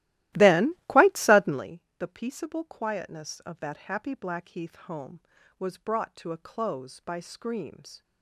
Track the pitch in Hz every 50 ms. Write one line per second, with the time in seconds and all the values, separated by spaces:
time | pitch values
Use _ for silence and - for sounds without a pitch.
0 | _ _ _ _ _ _ _ 160 202 196 160 165 208 302 359 _ _ - - -
1 | 370 392 _ - - - 214 202 202 - 147 127 104 - 170 175 _ _ _ _
2 | 180 170 _ - 233 247 - - 339 311 - 320 320 _ - - 226 214 214 185
3 | - - 160 156 156 - - - _ 170 165 _ - 147 151 - - - 190 214
4 | - 285 269 _ - 180 170 170 - - _ 180 165 165 - - - - 170 151
5 | 131 - 175 165 _ _ _ _ _ _ _ _ 190 185 180 - _ 220 220 226
6 | 190 - _ - - 175 165 160 _ - - - 226 208 156 131 131 135 - -
7 | _ - 175 175 170 - - - - 233 233 220 156 - - - 143 - - -
8 | _ _ _ _